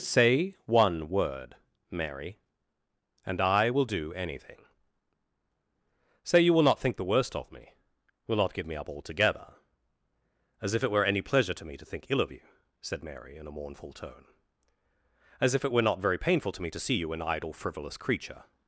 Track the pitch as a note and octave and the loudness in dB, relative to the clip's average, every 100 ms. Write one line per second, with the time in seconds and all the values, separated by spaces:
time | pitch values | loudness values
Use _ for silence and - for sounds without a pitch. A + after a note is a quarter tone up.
0 | - B2+ A#2+ C3 F#3+ - - A2+ G#2 E2 | 2 6 6 6 0 -8 2 6 6 2
1 | D#2 G2 D#2+ C2+ B1+ - _ _ _ F2 | -2 0 0 -4 -12 -20 _ _ _ -4
2 | D#2 C#2 D#2+ G#2+ _ _ _ _ _ _ | -4 -6 -10 -14 _ _ _ _ _ _
3 | _ _ - F#2 F#2 G2+ A#2 C3 C3 F2 | _ _ -6 0 2 2 2 0 -2 -2
4 | D#2 F2 F2 C2+ - - _ _ _ _ | -4 -6 -8 -8 -14 -20 _ _ _ _
5 | _ _ _ _ _ _ _ _ _ _ | _ _ _ _ _ _ _ _ _ _
6 | _ _ - F3 E3+ E3 D3 A#2 B2+ - | _ _ 2 6 6 6 6 4 0 -2
7 | F#2 A#2 B2 E2 - B1+ - _ _ _ | 0 2 2 -6 -10 -18 -20 _ _ _
8 | _ _ - G#2+ F#2 - D#2+ D2+ D2 D2 | _ _ -4 0 0 -2 -6 -8 -8 -12
9 | - D#2+ G#2 - - - _ _ _ _ | -10 2 2 2 -12 -20 _ _ _ _
10 | _ _ _ _ _ _ G#2 A2 B2 G#2 | _ _ _ _ _ _ -4 -2 0 2
11 | G2+ G2+ - C3+ A#2 F2 D#2 C#2+ - D#2+ | 2 0 0 0 0 -6 -10 -14 -12 -12
12 | - C3+ D#2+ C2+ _ _ _ _ - D#2+ | -4 -2 -2 -6 _ _ _ _ -10 -10
13 | D#2 C2+ B1+ D2+ D2+ D2 C#2+ C#2+ D2 - | -10 -14 -16 -16 -12 -12 -12 -12 -16 -14
14 | D2+ - _ _ _ _ _ _ _ _ | -16 -16 _ _ _ _ _ _ _ _
15 | _ _ _ _ C3 C3 A#2+ A#2+ A2 F#2 | _ _ _ _ 0 2 2 2 2 2
16 | F#2+ F2+ - F3 G2+ F2+ E2+ E2 - A2+ | 0 0 0 0 -2 -6 -8 -8 -4 -4
17 | D#2+ D#2+ D#2+ D#2 D#2+ - F#2 D#2+ D2 - | -2 -4 -4 -4 -6 -8 -8 -8 -12 -8
18 | - A2 - C2 - _ | -4 -4 -6 -18 -20 _